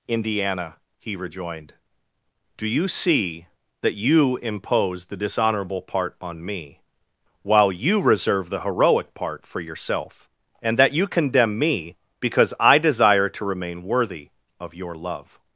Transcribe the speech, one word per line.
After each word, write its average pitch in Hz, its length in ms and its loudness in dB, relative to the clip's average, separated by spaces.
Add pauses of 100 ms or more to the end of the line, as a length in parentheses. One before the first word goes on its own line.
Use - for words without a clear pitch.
"Indiana," 98 680 -2 (240)
he 104 160 -10
rejoined, 85 580 -10 (840)
"do 107 100 -8
you 139 200 0
see 90 600 -2 (340)
that 107 140 0
you 127 420 2
impose 101 720 -2
the 101 100 -8
dishonorable 98 640 -2
part 90 400 -4
on 85 240 -10
me, 87 340 -10 (640)
while 104 300 6
you 147 300 0
reserve 101 480 2
the 92 120 -4
heroic 104 520 2
part 80 320 -8
for - 140 -10
yourself, 82 680 -8 (320)
and 117 160 0
that 131 160 4
you 165 140 0
condemn 127 500 2
me 110 400 -4 (220)
because 117 400 2
I 120 180 6
desire 110 520 4
to - 160 -8
remain 90 380 -6
worthy 95 460 -4 (300)
of 87 160 -12
your 87 200 -10
love? 80 440 -10 (160)